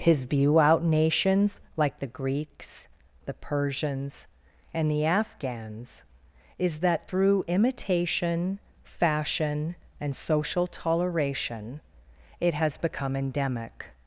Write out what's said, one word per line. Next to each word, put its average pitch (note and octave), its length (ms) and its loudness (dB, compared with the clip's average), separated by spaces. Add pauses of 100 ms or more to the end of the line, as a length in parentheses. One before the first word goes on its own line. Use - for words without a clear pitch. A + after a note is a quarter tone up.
His D3+ 240 4
view C#3+ 340 4
out D3+ 240 6
nations E3+ 760 2 (180)
like D3 220 0
the C#3 80 -4
Greeks, - 800 -6 (400)
the C#3 80 -6
Persians, C#3+ 880 -2 (480)
and D#3 160 2
the D3+ 160 2
Afghans A#2+ 960 -4 (560)
is D#3+ 220 0
that, E3+ 280 0
through G3 420 2
imitation, F3+ 1120 0 (240)
fashion, D3+ 920 -2 (260)
and C#3+ 160 -4
social D#3+ 520 0
toleration, D3+ 1120 -2 (600)
it F3 140 2
has D3+ 240 0
become C#3 380 -2
endemic. C3+ 720 -4 (200)